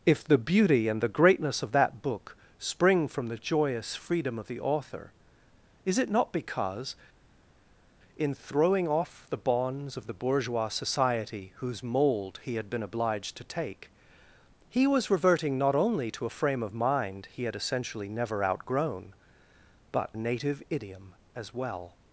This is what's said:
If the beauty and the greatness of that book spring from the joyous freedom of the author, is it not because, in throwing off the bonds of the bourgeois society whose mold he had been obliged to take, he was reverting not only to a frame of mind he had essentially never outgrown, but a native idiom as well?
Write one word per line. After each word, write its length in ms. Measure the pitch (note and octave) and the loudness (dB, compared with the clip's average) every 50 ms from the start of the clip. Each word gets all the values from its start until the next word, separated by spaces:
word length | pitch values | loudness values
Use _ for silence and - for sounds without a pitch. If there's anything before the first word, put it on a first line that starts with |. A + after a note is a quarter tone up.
| _ | _
If 200 | F3 D3+ - - | 4 4 4 6
the 160 | - D3+ B2 | 4 4 4
beauty 480 | A2+ D3 F3 G#3+ A3 F3 D3 A#2+ A2 | 6 4 4 6 6 6 6 4 4
and 120 | A2 A2 A2 | 2 2 2
the 100 | A#2 A2 | 0 0
greatness 520 | G2 - D#3 F3+ F#3+ - D3+ C#3+ B2+ - | 4 6 6 6 6 6 0 -4 -4 -4
of 120 | - G#2+ B2 | -4 2 4
that 280 | C#3 C3 - - G#2+ | 4 4 4 0 -4
book 340 | - C#3 A2+ G2 - - - _ - - - | -4 -4 -4 -4 -8 -16 -20 _ -20 -20 -20
spring 500 | _ - - - _ E3+ F#3 F#3+ F3+ D3+ | _ -10 -10 -2 _ 4 4 4 4 0
from 200 | C3 - C#3+ B2 | -2 -4 -6 -6
the 100 | A2+ A#2 | -6 -8
joyous 580 | A2 - - E3 D3+ D3+ C#3+ B2+ A2+ A2 - - | -8 -4 -2 0 2 2 0 -2 -4 -6 -8 -12
freedom 440 | - - - F3 E3+ C#3 C3+ A#2 A2+ | -12 -6 -4 -4 -2 -2 -4 -6 -6
of 80 | G#2 | -8
the 120 | - A#2+ A#2 | -8 -10 -4
author, 540 | - C3+ D3 D3+ C3 - - - - - _ _ _ _ _ _ _ _ _ _ _ _ _ _ _ | -2 -2 -2 -2 -4 -8 -12 -12 -12 -16 _ _ _ _ _ _ _ _ _ _ _ _ _ _ _
is 140 | F#3+ F#3 A#3+ | -2 0 0
it 100 | B3+ - | 0 2
not 240 | G#3 A3+ - - - | 2 0 0 2 -2
because, 640 | E3+ - - - - G#2 F#2+ F#2+ G#2+ C3 - - - - - _ _ _ _ _ _ _ _ _ _ _ _ _ _ _ _ _ _ - _ _ | -6 -6 -4 -4 -2 -2 -2 -4 -6 -10 -10 -14 -14 -20 -20 _ _ _ _ _ _ _ _ _ _ _ _ _ _ _ _ _ _ -20 _ _
in 180 | - D#3 C#3+ C3+ | -4 -2 -2 -2
throwing 540 | - - - - C#3+ D#3 F3+ G3 G3 F3+ D#3+ | -6 -10 -2 2 4 4 4 4 2 2 0
off 400 | D3 D#3+ F3 - - - - - | 0 -2 -2 -4 -10 -20 -8 -8
the 80 | - | -8
bonds 600 | A2+ - C3 B2 A#2+ B2+ C3 C3 C#3 C#3+ C#3 - C3 | -2 0 0 2 2 0 -2 -4 -6 -8 -8 -10 -10
of 80 | A#2+ | -8
the 80 | A2+ A2 | -10 -10
bourgeois 540 | F#2 B2 B2+ C3+ C#3 A#2+ A#2+ A#2+ A2+ A2 G#2+ | -4 -2 0 0 0 0 0 -2 -2 -2 -2
society 840 | - - A2 - - D3 C3 B2+ A#2+ A2+ G#2+ - - G2+ F#2+ F#2 - - | -4 -6 -6 -4 0 2 2 2 2 -2 -4 -6 -8 -10 -10 -12 -12 -8
whose 240 | C3 B2 A#2+ G#2 | -8 -8 -8 -6
mold 580 | B2+ A#2+ A#2+ C3 D3 C#3+ B2 G#2 G2 F#2+ - - | -6 -2 2 4 4 4 2 0 -4 -6 -10 -10
he 120 | - C3+ A#2+ | -8 -6 -4
had 160 | A2+ G#2+ G2+ | -4 -4 -4
been 120 | A#2+ A#2 | -4 -4
obliged 540 | G#2+ F#2 G2 A2+ A#2 A2+ G#2+ G#2 G2 - - | -4 -4 -4 -2 -2 -2 -2 -4 -6 -10 -12
to 80 | - - | -14 -16
take, 460 | - - F3 D#3 G#2+ - _ - - _ _ _ - - - - - - - _ _ - _ _ - | -10 -6 -6 -6 -6 -8 _ -20 -20 _ _ _ -20 -20 -20 -20 -20 -20 -20 _ _ -20 _ _ -4
he 160 | - B3 C4 | 2 2 4
was 240 | C#4 C#4 C4 - - | 4 4 2 4 2
reverting 480 | G3+ E3 D#3+ F#3 F3 D#3 - D3 C3+ C3 | 2 6 6 6 6 6 2 -2 0 2
not 180 | C#3 C#3 C3+ | 2 4 4
only 340 | C#3+ F#3 A#3 A3+ E3 B2 A2 | 4 2 2 2 0 -2 -4
to 140 | - - A#2+ | -4 -4 -6
a 60 | A2+ | -6
frame 320 | - - D#3 C#3+ C3+ B2 | -2 0 0 0 0 0
of 100 | A2+ G2+ | -4 -4
mind 560 | G2 A#2 A#2 B2+ C#3+ C#3 A2+ G2 F#2+ G2 F#2+ - | -2 0 0 2 2 0 -2 -4 -6 -10 -12 -12
he 140 | - - B2 | -8 -4 -4
had 120 | A2+ G#2 | -4 -4
essentially 520 | G#2 - - C3+ B2+ B2 - - A2 G2+ G2 | -4 -4 -4 -4 -4 -4 -6 -8 -8 -8 -6
never 340 | G#2+ A#2 A#2+ G#2 A2 G2+ | -2 -4 -2 -2 0 0
outgrown, 720 | G2+ F#2+ F#2+ F#2 - - B2+ C3+ D#3+ D3+ G#2 F#2 F#2+ G2 - _ _ _ _ - - _ _ - - - _ _ _ _ | 2 0 0 -2 -2 -2 -2 0 0 -2 -4 -8 -10 -14 -20 _ _ _ _ -20 -20 _ _ -20 -20 -20 _ _ _ _
but 240 | - C3 - - | -2 -2 -2 -2
a 60 | - | -6
native 440 | A2 A2 A#2+ A#2+ A#2+ - C#3+ C#3+ C#3+ - - | -6 -4 -4 -4 -2 -2 -4 -4 -4 -6 -6
idiom 460 | - C#3+ A2+ G2 F#2 F#2+ G2 F#2+ - _ _ _ _ | -6 -6 -6 -10 -14 -16 -18 -20 -20 _ _ _ _
as 160 | B2 G#2+ F#2+ | -12 -12 -8
well? 480 | - A#2+ C3 A#2+ G2+ F2+ F2 F2 - _ _ _ | -6 -6 -4 -4 -6 -8 -10 -12 -18 _ _ _